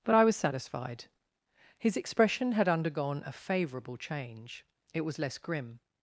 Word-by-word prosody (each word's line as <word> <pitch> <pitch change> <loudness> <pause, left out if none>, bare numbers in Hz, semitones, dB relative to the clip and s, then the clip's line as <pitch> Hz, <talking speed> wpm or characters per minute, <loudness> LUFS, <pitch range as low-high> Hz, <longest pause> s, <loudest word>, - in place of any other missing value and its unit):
But 225 - +5
I 225 0 +11
was 225 -2 +6
satisfied. 125 -2 -4 0.7
His 225 -3 +1
expression 240 +3 +3
had 210 -4 +4
undergone 150 -4 0
a 135 - -8
favourable 130 -7 -3
change; 120 -5 -9 0.3
it 160 - -1
was 155 -1 -5
less 140 -6 -3
grim. 125 -8 -6
150 Hz, 150 wpm, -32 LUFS, 125-185 Hz, 0.7 s, I